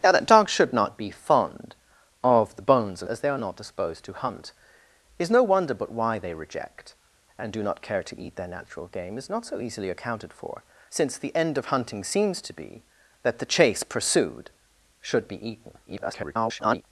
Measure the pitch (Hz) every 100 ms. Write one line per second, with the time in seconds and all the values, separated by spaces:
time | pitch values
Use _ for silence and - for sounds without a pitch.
0 | 190 190 - 220 208 - 156 120 104 -
1 | 101 - - 139 92 - - - _ _
2 | _ _ 127 120 107 - 98 131 104 90
3 | 90 113 147 139 104 - 104 - 85 80
4 | - 92 131 92 - _ _ _ _ _
5 | _ - 175 240 233 190 160 110 107 113
6 | 113 110 90 80 78 - - - - _
7 | _ _ _ - 110 107 101 - - 101
8 | - - - - 90 90 - - 87 95
9 | 90 110 135 214 233 - 117 110 95 87
10 | 120 113 - - - - _ _ _ -
11 | 147 - 139 165 165 139 - 135 117 104
12 | 95 196 208 175 - - - - _ _
13 | _ _ 123 117 - - 139 95 - 117
14 | - 180 92 58 - _ _ _ _ _
15 | - 120 - 101 107 107 - - - -
16 | - - 87 113 113 - 107 - _